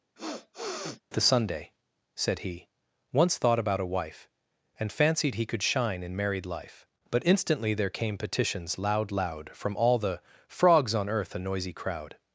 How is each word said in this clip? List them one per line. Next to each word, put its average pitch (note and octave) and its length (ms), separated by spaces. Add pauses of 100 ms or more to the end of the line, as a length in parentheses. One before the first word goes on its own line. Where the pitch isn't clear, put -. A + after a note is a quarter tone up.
(1120)
"The G#2+ 80
Sunday," G2 520 (420)
said - 240
he, F2 300 (440)
"once E3 240
thought A#2 220
about G2+ 220
a F#2 60
wife, F2 440 (500)
And A2 100
fancied D3+ 440
he A2+ 100
could G#2+ 180
shine G#2 400
in F2+ 140
married G2 300
life; E2 400 (240)
But B2 160
instantly A#2+ 480
there G2+ 160
came G#2+ 260
petitions F#2 600
loud G#2 320
loud E2+ 440
From G2+ 220
all A#2+ 220
the F#2+ 240 (240)
Frogs D3 480
on G2+ 140
earth G#2 260
a F#2+ 40
noisy F#2 340
crowd. D#2+ 420 (200)